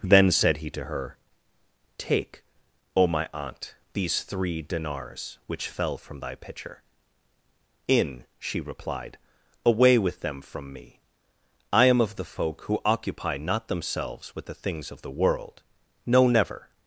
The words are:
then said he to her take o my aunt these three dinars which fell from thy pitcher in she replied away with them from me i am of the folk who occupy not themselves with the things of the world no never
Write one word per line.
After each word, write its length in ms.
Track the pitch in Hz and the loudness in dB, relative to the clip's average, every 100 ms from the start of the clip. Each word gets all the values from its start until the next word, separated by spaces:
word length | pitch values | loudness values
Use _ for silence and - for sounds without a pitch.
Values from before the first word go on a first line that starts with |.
then 280 | 92 98 95 | 8 8 8
said 260 | - 87 76 | 4 2 0
he 120 | 78 | -4
to 140 | - | -8
her 320 | 71 73 64 - _ _ _ _ _ _ _ - | -6 -6 -8 -12 _ _ _ _ _ _ _ -16
take 460 | - 131 - - _ _ _ _ _ - | -2 -2 -2 -16 _ _ _ _ _ 2
o 120 | 90 | 2
my 200 | 80 78 | 2 -4
aunt 400 | 73 69 - - - _ | -8 -8 -10 -18 -18 _
these 280 | - 90 - | -4 -4 -4
three 400 | - 95 92 82 | -6 -4 -2 -4
dinars 760 | 76 85 80 69 62 - - - - | -4 -6 -4 -6 -8 -14 -16 -16 -10
which 220 | 82 - | -8 -8
fell 300 | - 82 71 | -4 -4 -4
from 220 | - 71 | -10 -12
thy 160 | 64 65 | -10 -12
pitcher 460 | - - - - _ _ _ _ _ _ _ _ _ _ - | -14 -14 -14 -16 _ _ _ _ _ _ _ _ _ _ 2
in 360 | 131 82 64 - _ | 2 2 -6 -16 _
she 220 | - 90 | -6 -6
replied 580 | 71 69 - 67 60 - _ _ _ _ 120 | -6 -8 -6 -6 -8 -16 _ _ _ _ 2
away 320 | 110 127 123 | 6 6 6
with 220 | 92 - | 4 -2
them 200 | 80 69 | -8 -8
from 320 | - 78 69 | -10 -10 -10
me 300 | 67 60 _ _ _ _ _ _ _ _ | -14 -16 _ _ _ _ _ _ _ _
i 140 | 104 127 | 4 6
am 140 | 123 | 4
of 160 | 107 101 | 2 -2
the 80 | |
folk 380 | 90 - 82 78 | -10 -4 -4 -4
who 180 | - 107 | -4 0
occupy 540 | 107 117 - - 85 71 | 0 0 -4 -6 -6 -4
not 300 | 78 107 - | -4 -4 -4
themselves 680 | 92 - 90 65 60 - - | -6 -4 -6 -6 -10 -12 -12
with 100 | - | -12
the 80 | |
things 380 | 80 98 80 76 | -8 -6 -6 -10
of 100 | 71 | -12
the 80 | 67 | -12
world 520 | 69 92 - 104 - _ _ _ _ - | 0 2 2 -6 -18 _ _ _ _ 2
no 220 | 127 127 | 4 6
never 420 | 117 95 - - _ | 4 2 -4 -16 _